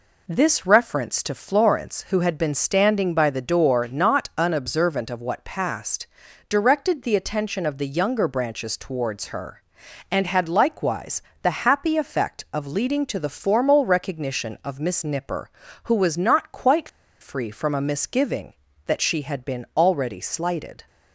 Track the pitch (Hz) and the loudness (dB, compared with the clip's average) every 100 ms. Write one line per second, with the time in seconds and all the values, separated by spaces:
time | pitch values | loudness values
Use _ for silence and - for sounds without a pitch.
0 | _ _ - 170 311 - 185 214 240 143 | _ _ -6 2 4 4 6 4 4 -4
1 | 120 - - 135 - 202 220 117 - - | -2 -4 -4 -8 0 2 4 2 -2 -10
2 | - 185 175 147 156 143 - 190 208 208 | -2 0 0 0 -2 0 0 4 4 2
3 | 190 160 151 131 123 175 156 123 120 135 | 0 2 2 0 0 4 4 4 0 0
4 | 190 269 - - 175 156 123 156 170 147 | 2 2 -2 -2 0 0 -2 0 0 0
5 | 113 117 120 - - 190 180 107 - - | -6 -6 -6 -6 -8 -6 -6 -6 -6 -6
6 | - _ - - _ 208 214 294 - 302 | -8 _ -20 -20 _ 2 4 4 2 -2
7 | 233 202 - 220 214 - 165 139 139 147 | 0 0 0 -4 -4 -2 -4 -2 -4 0
8 | 202 247 165 131 120 110 113 - - 127 | 0 0 0 0 -4 -6 -8 -8 -6 -4
9 | 117 104 - 92 90 - _ _ - - | -4 -4 -8 -8 -10 -14 _ _ -20 -20
10 | - 196 175 185 165 175 294 - 139 107 | -2 -2 2 0 2 2 2 0 -4 -4
11 | - - - _ 175 156 240 277 330 311 | -6 -8 -8 _ -2 2 2 2 2 -2
12 | - 156 113 - - 151 143 165 247 285 | -2 -2 -2 -6 -8 -8 -4 -4 -2 -2
13 | 277 185 147 - 196 220 269 294 226 180 | -2 -4 -6 -4 0 2 4 4 4 0
14 | - 160 139 - 113 107 - 135 165 175 | 0 -6 -6 -4 -8 -8 -10 -4 -2 -2
15 | 151 143 - 90 - _ - - - 226 | -2 -4 -4 -8 -8 _ -20 -18 0 2
16 | 185 156 196 277 - - 247 320 - _ | 2 2 2 2 0 0 2 2 0 _
17 | _ _ - 139 113 - 151 143 143 143 | _ _ -8 -6 -6 -4 -2 0 -2 -2
18 | - 247 269 123 85 _ _ _ - 156 | -2 0 0 -2 -8 _ _ _ -4 -2
19 | - 156 135 139 123 123 117 - 180 160 | 0 -2 -4 -6 -4 -6 -4 2 2 2
20 | 127 - - - 175 175 - - - _ | -4 -6 -8 -4 -4 -4 -6 -16 -20 _
21 | _ | _